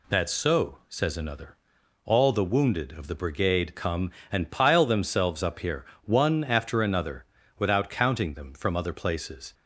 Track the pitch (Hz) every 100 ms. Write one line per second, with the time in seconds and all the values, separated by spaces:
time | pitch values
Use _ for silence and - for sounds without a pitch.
0 | _ 98 85 - 147 165 95 - _ -
1 | 87 80 76 69 80 _ _ _ _ _
2 | - 117 135 107 90 123 139 87 73 78
3 | 73 80 87 76 95 92 82 - 90 85
4 | 92 - - 98 85 - 135 170 139 107
5 | 92 104 90 78 90 - 87 71 - -
6 | - 113 151 156 139 117 - 117 107 92
7 | 76 67 _ _ _ _ 101 101 98 -
8 | 123 127 87 71 71 69 101 87 87 -
9 | 92 82 - 67 - _